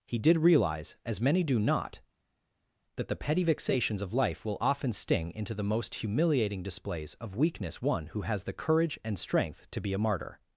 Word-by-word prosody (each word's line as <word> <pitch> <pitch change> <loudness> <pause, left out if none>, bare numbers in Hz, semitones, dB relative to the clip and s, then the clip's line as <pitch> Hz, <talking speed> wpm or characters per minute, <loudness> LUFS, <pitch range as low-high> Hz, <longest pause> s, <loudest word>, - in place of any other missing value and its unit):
He 120 - -2
did 165 +8 +5
realize, 145 - +3
as 95 - -2
many 150 +9 +3
do 135 -8 +1
not, 105 - -1 0.9
that - - -4
the - - -2
petty 160 +5 0
vexations 125 - +2
of 100 +1 -6
life 135 +1 0
will 105 -2 -3
often 140 -3 +1
sting 85 -4 +1
into 110 +1 -5
the 105 - -4
most 110 +3 -1
humiliating 110 - +1
displays 85 -4 -4
of 110 -4 -10
weakness 125 - -1
one 80 -2 -1
who 105 +4 -5
has 105 -3 -2
the - - -5
courage 160 -1 +1
and 110 -3 -3
strength - - -1
to - - -4
be 100 -1 -3
a - - -1
martyr. 105 -4 -2
110 Hz, 195 wpm, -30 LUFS, 100-145 Hz, 0.9 s, did